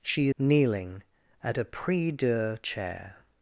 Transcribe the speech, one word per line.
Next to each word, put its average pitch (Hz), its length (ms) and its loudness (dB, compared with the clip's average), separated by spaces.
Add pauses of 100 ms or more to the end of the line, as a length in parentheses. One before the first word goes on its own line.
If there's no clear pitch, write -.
She 139 360 0
kneeling 110 640 2 (400)
at 117 140 -2
a 117 80 -2
prie 170 460 -2
Dieu 113 500 0
chair. 92 560 -8 (240)